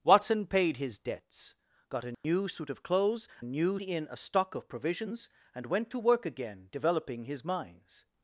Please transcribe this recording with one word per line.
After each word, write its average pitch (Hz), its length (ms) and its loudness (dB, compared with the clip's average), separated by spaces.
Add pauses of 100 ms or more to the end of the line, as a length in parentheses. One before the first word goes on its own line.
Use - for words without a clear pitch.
Watson 202 440 6
paid 180 300 2
his 123 200 -4
debts, - 560 -6 (360)
got 120 140 -4
a 123 80 -8
new 175 360 0
suit 156 240 -2
of 123 100 -8
clothes, 202 460 2 (160)
new 160 380 0
in 170 280 -2
a 123 60 -8
stock 190 400 0
of 123 140 -8
provisions, 175 600 -4 (240)
and 120 140 -10
went 214 240 -2
to 254 100 -6
work 233 280 4
again 104 440 -8
developing 143 540 0
his 131 180 -6
mines. 156 640 -8 (180)